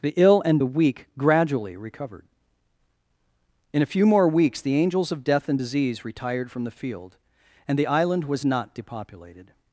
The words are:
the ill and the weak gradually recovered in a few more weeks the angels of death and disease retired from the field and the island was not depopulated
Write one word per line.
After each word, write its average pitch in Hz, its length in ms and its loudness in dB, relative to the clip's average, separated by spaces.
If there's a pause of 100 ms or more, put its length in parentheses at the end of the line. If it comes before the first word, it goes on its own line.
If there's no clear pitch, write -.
the 147 160 -4
ill 196 260 6
and 156 180 2
the 135 80 2
weak 135 400 0 (100)
gradually 139 600 0
recovered 107 480 -14 (1500)
in 147 100 2
a 135 40 0
few 196 200 2
more 208 200 4
weeks 156 340 2
the 139 160 -2
angels 180 360 -2
of 143 100 -8
death 143 260 -2
and 139 100 -2
disease 131 480 -4
retired 123 480 -8
from 123 140 -8
the 117 60 -6
field 92 460 -12 (500)
and 143 120 -2
the 143 80 0
island 165 400 0
was 139 180 -4
not 127 300 -2
depopulated 95 800 -16 (200)